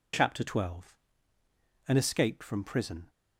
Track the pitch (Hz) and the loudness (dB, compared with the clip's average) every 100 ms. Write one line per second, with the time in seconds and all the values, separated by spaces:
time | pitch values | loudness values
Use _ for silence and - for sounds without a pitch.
0 | _ - 120 - 113 - 92 87 - _ | _ 0 2 2 -2 -2 -2 -6 -16 _
1 | _ _ _ _ _ _ _ _ - 135 | _ _ _ _ _ _ _ _ 2 2
2 | - - 117 - - 104 98 131 104 82 | 4 2 0 0 -6 -6 -2 -2 -2 -8
3 | 87 _ _ | -12 _ _